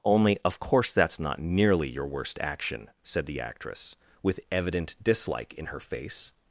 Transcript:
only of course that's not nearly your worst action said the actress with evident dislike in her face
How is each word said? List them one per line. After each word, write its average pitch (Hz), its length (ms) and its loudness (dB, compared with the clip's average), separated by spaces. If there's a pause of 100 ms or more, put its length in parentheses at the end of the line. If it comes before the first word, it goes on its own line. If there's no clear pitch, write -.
only 104 400 6
of 92 160 0
course - 340 2
that's 87 260 4
not 76 200 -4
nearly 87 500 4
your 69 180 -4
worst 69 320 -6
action 67 500 -6 (140)
said 78 220 -2
the 71 140 -6
actress - 560 -8 (280)
with 95 160 2 (120)
evident 87 500 -2
dislike 76 540 0
in 78 120 -8
her - 120 -8
face - 540 -10 (160)